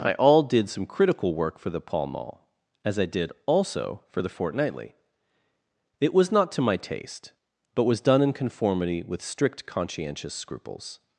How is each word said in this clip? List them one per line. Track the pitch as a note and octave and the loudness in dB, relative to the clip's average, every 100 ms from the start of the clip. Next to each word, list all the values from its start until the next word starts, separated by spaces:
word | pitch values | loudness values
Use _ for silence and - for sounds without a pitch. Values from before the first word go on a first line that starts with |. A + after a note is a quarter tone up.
I | - | 0
all | F#2 C3 D#3 | 4 6 6
did | C3+ A#2+ G2 | 6 2 2
some | - F#2 | -6 -8
critical | - F#3+ - F#2+ | 2 2 2 -2
work | D#2+ D#2+ - | 0 -4 -4
for | G2 | -8
the | E2 | -8
Pall | - E2+ C#2+ | -4 -4 -4
Mall, | C2+ B1 - _ _ _ _ | -6 -10 -16 _ _ _ _
as | G#2+ G#2 | -4 -2
I | |
did | F#2 G2 E2 - | -2 -2 -4 -4
also | - E3+ F#3+ - G1+ - _ | 0 2 2 -4 -6 -8 _
for | - | -6
The | F#2 | -6
Fortnightly. | - E2+ A#2+ D3 C2 A1 _ _ _ _ _ _ _ _ _ _ _ | -4 -4 -2 -4 -6 -14 _ _ _ _ _ _ _ _ _ _ _
It | D3+ | 2
was | F#3 F#3 | 4 4
not | G#3+ F#3 | 2 2
to | - | 0
my | B2 | 0
taste, | F#2 - D2 - - - _ _ _ _ | 0 -4 -10 -10 -16 -20 _ _ _ _
but | - | 0
was | A#2+ A2+ | 2 2
done | - C3+ | 4 6
in | C#3 | 4
conformity | C#3 B2+ - G#2+ F#2 F2 E2+ | 0 -6 -2 0 0 0 -2
with | E2+ F2+ | -4 -8
strict | - - C3+ - - | -10 -2 -2 -2 -8
conscientious | - F2 - D2+ D2+ D2+ | -6 -6 -6 -8 -8 -10
scruples. | - - B1 A1 G1+ - - _ | -12 -12 -12 -12 -14 -16 -18 _